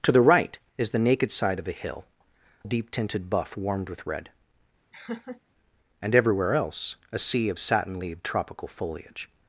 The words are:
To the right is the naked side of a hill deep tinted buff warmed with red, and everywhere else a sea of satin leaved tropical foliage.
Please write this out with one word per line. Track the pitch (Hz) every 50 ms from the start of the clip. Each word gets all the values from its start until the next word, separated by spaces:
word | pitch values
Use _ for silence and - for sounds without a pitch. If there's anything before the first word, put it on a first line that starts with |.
| -
To | -
the | 127 127
right | 120 139 170 165 95 - - - _ _ _ -
is | 117 104
the | - 113 113
naked | 120 131 - 135 107
side | - - 113 98 95 90
of | 82
a | 90 85
hill | - - 85 65 73 - _ _ _ _ _ _ _ _ _ _ _
deep | - 101 127 117 110 _
tinted | - - 110 104 - 104 90 92
buff | 104 92 80 - -
warmed | 101 98 101 98 98 92 90
with | 87 - -
red, | - 78 78 80 - _ _ _ _ _ _ _ _ _ _ _ _ - - - - 233 226 _ 254 247 - _ _ _ _ _ _ _ _ _ _ _ _
and | - 101 113
everywhere | 123 110 113 101 98 92 90 127
else | 156 107 78 - - - - - _ _ _
a | - 117
sea | - - - 123 113 104
of | 90 -
satin | - - 113 107 - - 92 90
leaved | 92 87 82 85 -
tropical | - - 104 - - - - -
foliage. | - - - 95 82 80 - - - - - - _ _ _ _